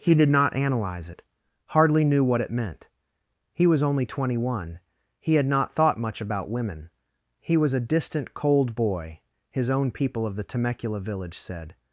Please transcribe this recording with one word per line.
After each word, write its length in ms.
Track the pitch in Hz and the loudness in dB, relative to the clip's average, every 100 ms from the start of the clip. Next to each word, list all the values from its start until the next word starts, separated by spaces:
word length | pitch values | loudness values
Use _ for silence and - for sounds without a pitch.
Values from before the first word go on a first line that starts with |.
He 140 | - | 4
did 140 | 156 147 | 6 6
not 260 | 143 143 | 4 2
analyze 560 | 131 139 123 98 90 85 | 0 0 0 -2 -6 -10
it; 140 | 82 _ _ _ _ _ | -14 _ _ _ _ _
hardly 300 | 156 156 156 | 4 4 4
knew 180 | 147 143 | 4 2
what 180 | 127 120 | 2 2
it 120 | 110 | 0
meant. 340 | 117 110 - - _ _ _ _ _ _ | -4 -4 -8 -20 _ _ _ _ _ _
He 140 | - 175 | 0 2
was 160 | 156 | 4
only 240 | 143 143 127 | 2 0 -2
twenty 300 | - 127 120 | -2 -2 -2
one. 420 | 120 117 82 85 _ _ _ _ | -2 -4 -6 -12 _ _ _ _
He 160 | - | 0
had 120 | 156 135 | 2 2
not 260 | 139 - | 0 -2
thought 260 | - 156 110 | 2 2 2
much 220 | 113 - | -6 -6
about 280 | 104 101 82 | -4 -4 -4
women. 420 | 120 113 78 78 _ _ _ _ _ | -4 -6 -8 -14 _ _ _ _ _
He 160 | - 165 | -2 2
was 180 | 151 | 2
a 120 | 127 120 | 0 0
distant, 460 | 160 - 156 127 | 0 0 -6 -8
cold 440 | - 147 143 127 113 | -4 2 2 2 0
boy, 460 | 110 92 80 80 _ _ _ | -2 -2 -6 -14 _ _ _
his 180 | 135 123 | -4 0
own 220 | 135 135 | 0 -2
people 340 | - 135 113 | -2 -4 -2
of 120 | 110 101 | -4 -4
the 80 | |
Temecula 560 | 101 123 120 120 113 107 | -6 -2 -2 -4 -6 -6
village 360 | 95 98 90 - | -6 -6 -8 -10
said. 380 | - 87 80 - _ | -10 -10 -12 -16 _